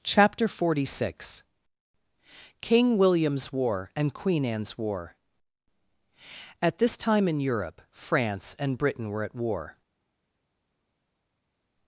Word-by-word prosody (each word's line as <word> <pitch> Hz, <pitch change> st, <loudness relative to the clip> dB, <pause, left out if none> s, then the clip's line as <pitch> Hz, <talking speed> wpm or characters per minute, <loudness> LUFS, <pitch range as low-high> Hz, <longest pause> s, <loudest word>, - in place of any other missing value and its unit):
Chapter 210 Hz, +2 st, +5 dB
forty 160 Hz, -8 st, -1 dB
six -, -, -13 dB, 1.2 s
King 235 Hz, 0 st, +4 dB
William's 160 Hz, -8 st, +3 dB
War 120 Hz, -8 st, -2 dB
and 150 Hz, -1 st, -1 dB
Queen 170 Hz, -9 st, 0 dB
Anne's 110 Hz, -2 st, -5 dB
War 100 Hz, -6 st, -6 dB, 1.5 s
At 170 Hz, -1 st, +2 dB
this 235 Hz, 0 st, +2 dB
time 210 Hz, -4 st, +2 dB
in 150 Hz, -4 st, -1 dB
Europe 120 Hz, -8 st, -3 dB
France 100 Hz, -6 st, -2 dB
and 135 Hz, -3 st, -2 dB
Britain 130 Hz, -7 st, -2 dB
were 105 Hz, +1 st, -4 dB
at 105 Hz, -, -10 dB
war. 120 Hz, -2 st, -5 dB
140 Hz, 105 wpm, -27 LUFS, 115-185 Hz, 1.5 s, Chapter